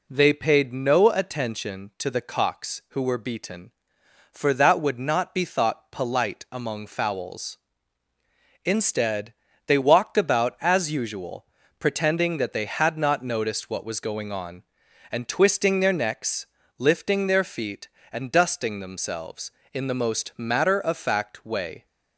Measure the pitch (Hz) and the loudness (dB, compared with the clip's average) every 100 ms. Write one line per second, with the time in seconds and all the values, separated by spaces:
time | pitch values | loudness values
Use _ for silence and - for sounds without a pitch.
0 | _ 131 147 147 156 147 131 127 135 156 | _ 4 4 4 2 2 2 -2 2 6
1 | 214 190 185 156 123 110 107 95 98 _ | 6 4 -4 -4 -4 -4 -8 -8 -14 _
2 | 139 120 - - 101 - - - _ - | -4 -4 -4 0 0 -2 -12 -12 _ -4
3 | 127 123 117 113 - 90 101 _ _ _ | -2 -2 -4 -8 -10 -14 -16 _ _ _
4 | _ _ _ - 147 131 143 180 147 120 | _ _ _ -4 -2 4 6 6 0 -2
5 | 135 160 175 185 175 - 113 - _ - | -2 -2 -2 -4 -4 0 0 -2 _ -6
6 | 123 123 110 - - 127 117 107 104 - | -2 0 -2 -4 -12 -8 -6 -6 -8 -4
7 | 110 95 90 - - - _ _ _ _ | -2 -2 -8 -10 -14 -14 _ _ _ _
8 | _ _ _ _ _ _ - 208 - - | _ _ _ _ _ _ -2 0 0 0
9 | 113 107 107 _ _ _ - 143 135 170 | 0 -2 -6 _ _ _ 2 4 8 6
10 | 208 - 151 120 123 - 170 190 156 151 | 6 0 2 2 2 0 2 2 2 -4
11 | 113 104 87 101 _ _ _ _ 151 - | -4 -6 -10 -12 _ _ _ _ -2 2
12 | 156 165 170 160 120 113 104 - 160 156 | 0 2 0 0 -2 -2 -6 0 0 2
13 | 147 143 127 113 110 104 - 107 110 110 | 0 0 -2 -2 -2 -4 -6 -6 -6 -6
14 | 113 107 104 98 87 90 _ _ _ _ | -6 -6 -6 -8 -8 -14 _ _ _ _
15 | - 120 120 - 196 - 196 190 190 180 | -8 -8 -6 4 4 4 0 2 2 2
16 | 113 123 - - - _ _ _ 131 165 | -2 -4 -8 -8 -12 _ _ _ 2 2
17 | - 196 196 190 185 - 107 98 - _ | 0 0 2 2 0 -6 -6 -6 -14 _
18 | _ 117 127 165 175 - 117 104 92 95 | _ -10 2 2 2 0 -4 -4 -10 -8
19 | - 85 80 - - _ _ 135 135 127 | -6 -6 -8 -14 -16 _ _ -6 -4 0
20 | 117 110 - - 117 123 170 196 - 165 | 0 -2 -8 -8 -2 0 2 0 -2 -4
21 | - 104 - - 110 107 85 - _ _ | -2 -2 -4 -14 -6 -4 -4 -10 _ _
22 | _ | _